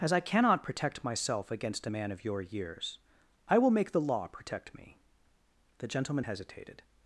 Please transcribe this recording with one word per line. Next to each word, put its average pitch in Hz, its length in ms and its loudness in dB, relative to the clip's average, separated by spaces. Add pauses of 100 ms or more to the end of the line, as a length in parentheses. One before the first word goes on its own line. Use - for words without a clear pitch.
As 160 100 2
I 180 80 4
cannot 208 440 4
protect - 400 -4
myself 117 480 -2
against 110 340 -4
a 113 60 -2
man 107 240 -2
of 92 120 -10
your 101 160 -2
years, 90 580 -6 (500)
I 208 100 6
will 247 140 6
make 208 180 2
the 170 100 2
law 117 280 0
protect - 440 -10
me." - 240 -18 (840)
The 117 100 -6
gentleman 135 340 0
hesitated. - 640 -8 (220)